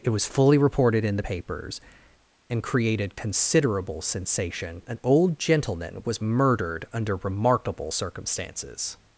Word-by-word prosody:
It -, -, +1 dB
was 105 Hz, -3 st, +1 dB
fully 140 Hz, +1 st, +5 dB
reported 125 Hz, -6 st, +3 dB
in 105 Hz, -2 st, 0 dB
the 105 Hz, -, -2 dB
papers, 95 Hz, -3 st, -7 dB, 0.7 s
and 115 Hz, -3 st, -3 dB
created 110 Hz, -7 st, 0 dB
considerable 105 Hz, -, +1 dB
sensation 85 Hz, +3 st, -3 dB
an 115 Hz, -2 st, -8 dB
old 155 Hz, +6 st, +4 dB
gentleman 95 Hz, -, 0 dB
was 115 Hz, -2 st, -3 dB
murdered 110 Hz, -7 st, +1 dB
under 110 Hz, -4 st, -2 dB
remarkable 105 Hz, +6 st, -1 dB
circumstances. -, -, -5 dB
115 Hz, 125 wpm, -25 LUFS, 100-130 Hz, 0.7 s, fully